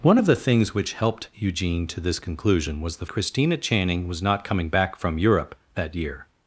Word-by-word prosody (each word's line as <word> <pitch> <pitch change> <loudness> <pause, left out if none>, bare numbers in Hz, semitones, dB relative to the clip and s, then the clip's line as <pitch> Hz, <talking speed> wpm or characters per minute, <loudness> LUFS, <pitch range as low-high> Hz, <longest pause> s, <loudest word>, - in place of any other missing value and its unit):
One 180 +9 +8
of 250 -3 +5
the - - +8
things 115 -5 +3
which 100 -1 -1
helped 110 0 -2
Eugene 90 -4 -2
to 85 +3 -7
this 90 -1 -1
conclusion 80 -3 0
was 85 +1 -6
the - - -9
Christina 135 - +1
Channing 90 - +1
was 90 0 -6
not 100 0 +1
coming 90 -6 -2
back 95 +2 +2
from 80 -3 -3
Europe 110 +4 +3 0.2
that - - -5
year. 80 -4 -6
95 Hz, 205 wpm, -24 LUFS, 85-110 Hz, 0.2 s, One